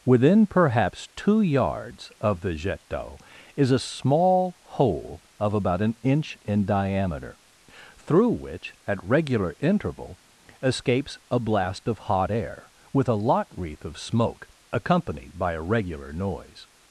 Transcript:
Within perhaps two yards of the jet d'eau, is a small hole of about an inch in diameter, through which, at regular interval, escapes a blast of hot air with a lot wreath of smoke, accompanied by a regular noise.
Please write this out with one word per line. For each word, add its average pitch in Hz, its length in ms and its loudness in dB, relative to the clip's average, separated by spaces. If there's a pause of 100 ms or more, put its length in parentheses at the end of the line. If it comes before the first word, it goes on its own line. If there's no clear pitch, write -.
Within 147 440 8
perhaps 120 680 2
two 214 260 2
yards 120 760 -2
of 101 220 0
the 92 140 -2
jet 80 340 -4
d'eau, 71 280 -8 (380)
is 139 140 2
a 131 80 4
small 180 840 0
hole - 580 -2 (180)
of 104 140 0
about 95 280 0
an 110 200 0
inch 139 400 0
in 104 240 0
diameter, 98 720 -2 (600)
through 214 340 2
which, 71 420 -8 (140)
at 101 160 -4
regular 117 560 0
interval, 92 600 -2 (440)
escapes 131 560 -2 (100)
a 123 100 0
blast 104 480 -2
of 113 120 -4
hot 92 320 0
air 104 400 -6 (200)
with - 160 2
a 123 60 2
lot 135 420 0
wreath 85 300 -10
of 78 120 -10
smoke, - 500 -2 (260)
accompanied - 640 -2
by 90 160 -2
a 80 80 -6
regular 82 500 -4
noise. 90 540 -8 (240)